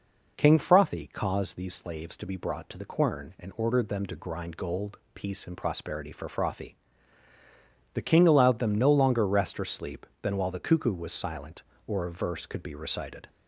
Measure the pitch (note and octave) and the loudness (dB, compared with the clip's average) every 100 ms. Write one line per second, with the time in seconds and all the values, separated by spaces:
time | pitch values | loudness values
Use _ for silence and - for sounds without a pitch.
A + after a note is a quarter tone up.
0 | _ _ _ - D3 D#3 - F#3 G3 C#3 | _ _ _ 4 6 6 8 6 6 -2
1 | - - G2+ G2 F#2+ - F#2 - F2 D#2+ | -8 -4 0 0 -2 -4 -4 -4 -4 -8
2 | E2 - F2+ F#2 F2 D#2 - F#2 G2 - | -8 -8 -8 -4 -4 -4 -8 -12 -8 0
3 | C#3+ D2 C#2+ - F#2+ - A2+ B2 G#2+ G2+ | 0 0 -10 -12 -12 -4 0 0 0 -4
4 | G2 E2+ F2 E2 E2+ D#2+ F#2 F2+ G#2 - | -4 -6 -6 -6 -6 -6 -4 -4 -4 -10
5 | _ - G2+ G2 - F2 F2 - - D#2 | _ -10 -6 -6 -8 -4 -4 -4 -6 -6
6 | D2+ - D#2+ - E2+ - - _ _ _ | -6 -10 -6 -2 -2 -4 -14 _ _ _
7 | _ _ _ _ - - _ _ _ - | _ _ _ _ -20 -20 _ _ _ -6
8 | - E3 F3 D3 B2+ A2+ A2+ G#2 C3 D3 | 4 6 8 8 6 4 0 2 4 4
9 | C3+ A#2 G2+ G2+ F#2+ - F#2+ - D#2+ C#2+ | 4 2 2 2 0 -4 -4 -4 -4 -10
10 | - _ G2+ G2 F#2 F2+ - E3 A#2 F2+ | -16 _ -4 -2 -2 -4 2 2 2 -2
11 | E2 - F2 D#2 D2 - _ _ - G2+ | 0 0 0 -6 -10 -16 _ _ -6 -4
12 | F2 F2 F#2+ E2+ - - E2 D2 D#2 - | -4 -4 -4 -4 -6 -8 -8 -8 -6 -6
13 | C#2 - - _ | -6 -12 -18 _